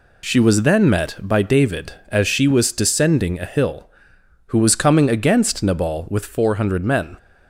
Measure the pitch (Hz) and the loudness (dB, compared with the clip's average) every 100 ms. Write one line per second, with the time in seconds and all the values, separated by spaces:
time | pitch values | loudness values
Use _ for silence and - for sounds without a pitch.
0 | _ _ - 127 113 107 117 214 180 90 | _ _ -2 2 4 4 2 2 2 2
1 | 80 - 95 107 101 135 131 80 - - | -2 -8 -2 -2 2 0 0 -4 -12 -20
2 | - 104 101 - 139 135 - - 104 - | -6 -2 -2 0 2 2 0 -2 -2 0
3 | 156 151 90 85 - - 113 71 - _ | 0 2 0 -4 -6 -2 -4 -6 -20 _
4 | _ _ _ _ _ 113 113 - 147 156 | _ _ _ _ _ 0 2 2 2 4
5 | 139 113 135 240 220 - 98 85 82 78 | 2 2 2 2 0 -2 -2 -2 -4 -6
6 | 95 101 - - 110 104 104 92 95 135 | -4 -6 -4 -2 0 0 -2 -2 0 -2
7 | 80 92 _ _ | -4 -14 _ _